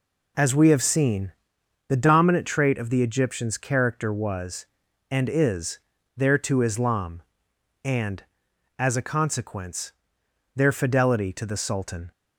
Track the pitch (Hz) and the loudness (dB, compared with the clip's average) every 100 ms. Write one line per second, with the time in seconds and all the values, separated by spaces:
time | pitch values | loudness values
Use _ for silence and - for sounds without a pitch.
0 | _ _ _ - 139 135 160 143 - 160 | _ _ _ 0 2 6 6 6 2 0
1 | 139 101 95 _ _ _ _ _ _ 135 | 0 0 -6 _ _ _ _ _ _ 2
2 | 156 156 175 175 - - 143 131 117 127 | 6 6 6 2 -2 0 2 0 -2 0
3 | 123 131 127 - 117 - - 135 123 - | 0 0 -2 -2 -6 -6 -2 0 0 -2
4 | 110 104 107 92 90 - - _ _ _ | -6 -4 -4 -4 -8 -12 -16 _ _ _
5 | _ 135 123 156 143 90 82 - _ _ | _ -2 0 2 0 0 -6 -12 _ _
6 | _ - 135 143 - 135 117 104 120 110 | _ -2 2 2 2 0 0 0 -2 -2
7 | 87 85 _ _ _ _ _ _ 135 127 | -4 -12 _ _ _ _ _ _ -4 -2
8 | 104 95 _ _ _ _ _ - 131 123 | -4 -6 _ _ _ _ _ -4 -2 -2
9 | - 151 156 - - 107 90 - - _ | -4 -2 -2 -4 -8 -10 -10 -10 -12 _
10 | _ _ _ _ _ 131 139 - 135 131 | _ _ _ _ _ 0 0 2 0 2
11 | 127 117 95 - 104 104 - 98 92 87 | 2 2 -2 -6 -8 -6 -4 -6 -6 -12
12 | 87 _ _ | -12 _ _